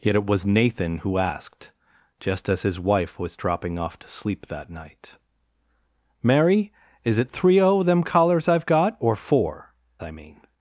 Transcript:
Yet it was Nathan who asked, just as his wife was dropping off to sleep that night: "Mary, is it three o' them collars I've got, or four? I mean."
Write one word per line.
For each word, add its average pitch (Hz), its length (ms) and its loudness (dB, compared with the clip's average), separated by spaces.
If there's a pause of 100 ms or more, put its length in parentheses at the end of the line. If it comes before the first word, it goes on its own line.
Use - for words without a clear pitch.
Yet 104 140 2
it 104 100 2
was 101 200 0
Nathan 101 540 0
who 95 180 -2
asked, - 540 -6 (480)
just 95 300 -4
as 95 140 -2
his 92 160 -2
wife 90 400 0
was 87 160 -8
dropping 87 420 -4
off 85 220 -6
to - 80 -20
sleep - 400 -6
that 73 220 -12
night: 80 480 -18 (1040)
"Mary, 165 500 2 (300)
is 113 140 0
it 131 120 0
three 185 320 4
o' 190 220 4
them 175 200 2
collars 170 440 2
I've 170 180 0
got, 170 340 0
or 113 160 0
four? 101 580 -2 (280)
I 80 100 -12
mean." 76 300 -20 (200)